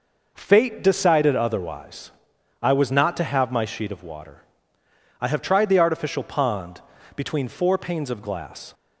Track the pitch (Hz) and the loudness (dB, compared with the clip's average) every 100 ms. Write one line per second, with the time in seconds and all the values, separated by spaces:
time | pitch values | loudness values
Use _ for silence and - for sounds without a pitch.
0 | _ _ _ - - 202 254 - 175 185 | _ _ _ -20 6 6 6 2 2 4
1 | 180 160 151 127 117 104 85 73 71 - | 4 4 4 2 0 -2 -6 -10 -14 -18
2 | - _ _ _ _ _ 123 139 127 135 | -20 _ _ _ _ _ 0 2 2 2
3 | 160 175 123 135 123 123 110 - 104 92 | 0 0 -2 0 0 0 -4 -6 -6 -8
4 | 87 76 76 73 _ _ _ _ _ _ | -10 -14 -14 -20 _ _ _ _ _ _
5 | _ _ 123 147 - 190 208 190 165 160 | _ _ -4 -4 2 2 4 4 4 0
6 | 151 - 120 - 131 104 87 87 - - | -4 -6 -4 0 0 -2 -6 -16 -20 -20
7 | - - 131 151 127 - 180 185 - 170 | -14 -10 -4 -4 -4 -2 0 0 -2 -6
8 | 135 110 104 90 73 - - _ _ _ | -4 -6 -6 -8 -8 -14 -20 _ _ _